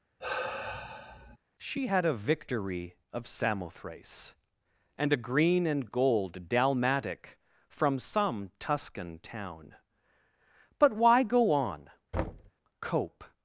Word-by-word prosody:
She 270 -2 -4
had 185 -5 +2
a 165 - +4
Victory 105 - -3 0.2
of 120 0 -7
Samothrace 105 -8 -5 0.6
and 150 0 +1
a 140 -5 +3
green 165 +9 +4
and 140 -8 -1
gold 100 -9 +1
dalmatic 130 +2 +1 0.3
from 140 -3 +1
some 125 - -1
Tuscan 100 - -4
town 85 -8 -11 1.0
But 290 -5 +7
why 235 +3 +7
go 240 -3 +4
on? 100 - 0 0.9
Cope - - -3
130 Hz, 95 wpm, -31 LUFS, 100-160 Hz, 1.0 s, But